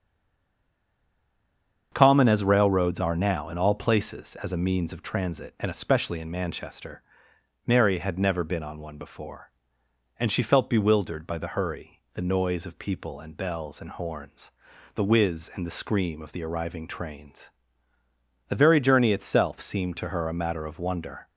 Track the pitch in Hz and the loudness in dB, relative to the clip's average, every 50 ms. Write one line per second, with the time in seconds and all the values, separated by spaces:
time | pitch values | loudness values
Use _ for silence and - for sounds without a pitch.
0 | _ _ _ _ _ _ _ _ _ _ _ _ _ _ _ _ _ _ _ _ | _ _ _ _ _ _ _ _ _ _ _ _ _ _ _ _ _ _ _ _
1 | _ _ _ _ _ _ _ _ _ _ _ _ _ _ _ _ _ _ _ - | _ _ _ _ _ _ _ _ _ _ _ _ _ _ _ _ _ _ _ 6
2 | 135 139 139 143 131 117 107 101 101 95 101 101 104 101 95 92 90 87 87 - | 6 8 8 8 6 6 6 4 4 4 6 6 6 6 4 4 2 2 0 0
3 | 87 82 85 85 95 101 92 76 76 80 82 87 90 101 104 - - - 113 107 | -2 0 0 0 0 0 0 -2 -4 -6 -4 0 2 2 2 2 2 2 2 2
4 | 95 - - - - - - - - 92 90 85 90 95 92 92 87 78 - 80 | 0 -4 -12 -12 -14 -14 -12 -10 -6 -4 -2 -2 0 0 0 0 -2 -4 -6 -10
5 | - - - 104 92 90 82 71 73 - _ _ - 95 85 - - - 135 123 | -10 -6 -4 -2 -2 -2 -4 -6 -10 -14 _ _ -6 -6 -6 -6 0 0 0 0
6 | - - 87 80 80 82 87 90 90 87 - - - 73 - - - 76 71 - | 0 -4 -6 -6 -6 -6 -4 -4 -4 -4 -4 -6 -10 -10 -12 -14 -14 -14 -16 -16
7 | _ _ _ _ _ _ _ _ _ _ _ _ _ - 120 123 113 101 95 85 | _ _ _ _ _ _ _ _ _ _ _ _ _ 2 4 4 4 4 2 0
8 | 87 95 87 92 98 98 90 90 85 80 92 80 78 76 78 78 76 78 76 73 | -2 -4 -2 0 0 0 2 0 -2 -2 -4 -4 -4 -8 -10 -12 -12 -14 -12 -14
9 | 71 - - - 78 76 76 76 - _ _ _ _ _ _ _ _ _ _ _ | -16 -16 -12 -12 -12 -12 -12 -16 -18 _ _ _ _ _ _ _ _ _ _ _
10 | _ _ _ _ 123 110 - - 113 - 143 135 123 - 120 110 101 104 110 104 | _ _ _ _ -2 0 0 0 2 4 4 4 4 4 2 4 6 6 4 4
11 | 92 - 82 80 80 - 87 82 85 85 - 104 95 85 76 69 78 - _ _ | 2 -2 -8 -8 -6 -6 -6 -6 -6 -4 -4 -2 -2 -2 -4 -8 -12 -20 _ _
12 | _ _ _ - 90 90 95 92 92 92 90 85 85 85 - _ - - 92 76 | _ _ _ -4 -2 0 0 0 2 0 -2 -4 -4 -10 -12 _ -6 -6 -6 -4
13 | - 80 71 69 78 78 82 - 95 90 85 85 78 76 71 - - 82 - - | -6 -10 -10 -10 -14 -14 -10 -8 -6 -6 -4 -6 -8 -10 -10 -12 -12 -12 -8 -8
14 | 87 82 80 76 69 67 _ - - - _ _ _ - - - - - _ 113 | -6 -6 -6 -8 -10 -14 _ -20 -20 -20 _ _ _ -20 -20 -20 -20 -10 _ -2
15 | 98 101 113 117 107 92 85 80 80 - - - 87 85 - - - - 110 101 | 4 4 6 6 6 4 0 -4 -8 -10 -8 -6 -6 -4 -6 -6 -4 -2 0 0
16 | 95 87 78 78 78 78 - 90 82 80 82 82 85 85 82 82 80 80 - - | 0 -2 -4 -8 -12 -10 -8 -8 -6 -4 -4 -4 -4 -4 -6 -8 -10 -10 -10 -10
17 | 87 80 76 71 73 71 _ - - - _ _ _ _ _ _ _ _ _ _ | -8 -10 -10 -14 -18 -20 _ -20 -20 -20 _ _ _ _ _ _ _ _ _ _
18 | _ _ _ _ _ _ _ _ _ _ 101 101 139 160 165 156 123 135 135 127 | _ _ _ _ _ _ _ _ _ _ 2 4 6 6 6 6 6 6 6 6
19 | 123 113 101 98 - - - 123 95 80 - - - - - 101 92 90 85 - | 6 4 2 0 -2 0 2 2 2 2 -2 -8 -8 -4 -4 -2 -2 -2 -4 -6
20 | 90 82 80 85 82 80 82 85 85 82 82 82 78 78 80 - 87 90 92 87 | -6 -4 -4 -2 -2 -2 -2 -2 -2 -4 -4 -4 -6 -8 -8 -6 -4 -4 -4 -4
21 | 80 69 64 - - _ _ | -6 -8 -12 -14 -18 _ _